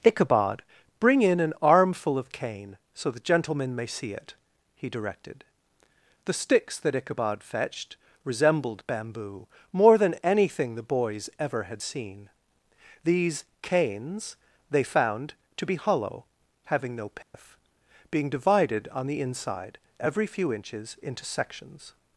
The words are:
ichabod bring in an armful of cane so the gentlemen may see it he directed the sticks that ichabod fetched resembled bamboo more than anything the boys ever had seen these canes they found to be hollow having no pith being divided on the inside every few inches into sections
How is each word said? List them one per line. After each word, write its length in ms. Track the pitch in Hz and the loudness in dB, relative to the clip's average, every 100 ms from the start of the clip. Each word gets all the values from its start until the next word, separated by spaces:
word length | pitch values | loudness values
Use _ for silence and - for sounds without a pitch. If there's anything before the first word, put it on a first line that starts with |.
ichabod 600 | 220 - 156 117 98 107 _ _ _ _ | 4 4 2 4 2 -4 _ _ _ _
bring 220 | 233 269 | 4 6
in 180 | 196 175 | 4 4
an 140 | 160 - | 0 2
armful 560 | 151 175 185 175 - 135 | 6 8 6 2 -2 -2
of 140 | - | -4
cane 460 | - 123 104 101 95 _ | -8 -8 -8 -12 -16 _
so 160 | - 147 | -8 -8
the 80 | 117 | -6
gentlemen 560 | - 170 160 147 131 | 0 0 2 -4 -4
may 100 | 120 | -4
see 280 | 117 - 117 | -6 -8 -8
it 200 | 98 - - _ _ _ | -10 -14 -20 _ _ _
he 140 | _ 131 | _ -8
directed 540 | 120 104 - - 135 - _ _ _ _ _ _ _ | -6 -6 -8 -16 -18 -20 _ _ _ _ _ _ _
the 80 | - | -6
sticks 460 | - - 247 - - | -6 2 2 2 -4
that 160 | 156 | -2
ichabod 480 | 131 - 113 110 104 | -2 -4 -4 -4 -4
fetched 540 | - 113 - - - - _ _ | -6 -4 -4 -6 -14 -18 _ _
resembled 600 | 139 113 151 160 127 104 - | -8 4 4 4 -2 -8 -6
bamboo 600 | 117 110 110 104 98 - _ _ | -6 -6 -10 -10 -12 -18 _ _
more 280 | 185 214 220 | 6 8 8
than 160 | 196 165 | 4 2
anything 500 | 175 208 196 - 127 | 2 4 2 0 -4
the 80 | 113 | -4
boys 480 | 113 131 117 104 - - | -2 0 0 -4 -10 -6
ever 260 | 147 117 | -4 -4
had 200 | 95 107 | -6 -10
seen 480 | - 147 104 98 101 _ _ _ _ _ - - | -10 -10 -10 -14 -20 _ _ _ _ _ -20 -4
these 400 | 160 180 170 143 - _ | 0 2 2 -2 -12 _
canes 720 | - 180 139 101 135 208 - - _ _ _ | 0 2 2 -2 -8 -10 -12 -16 _ _ _
they 140 | 143 | -2
found 500 | 123 151 117 107 147 - _ - | 2 2 2 -2 -10 -16 _ -8
to 100 | - | -4
be 100 | 180 | -2
hollow 500 | - 165 101 - - _ _ _ - | 0 0 -2 -8 -18 _ _ _ -4
having 300 | 147 123 117 | -4 -4 -8
no 140 | 104 | -10
pith 480 | - - - - _ _ _ _ _ _ | -12 -20 -20 -20 _ _ _ _ _ _
being 180 | 156 143 | -2 -2
divided 580 | 135 190 202 160 110 - | 0 4 4 4 0 -4
on 180 | 139 135 | -8 -4
the 120 | 147 | -4
inside 600 | 131 123 - 95 95 - _ _ | -4 -6 -6 -8 -10 -16 _ _
every 280 | 151 202 214 | -4 -2 -4
few 260 | - 175 | -2 -4
inches 420 | 107 - 107 110 - | -4 -6 -12 -12 -12
into 240 | 147 123 - | -10 -10 -8
sections 680 | - - - - - - _ _ | -6 -6 -8 -18 -20 -20 _ _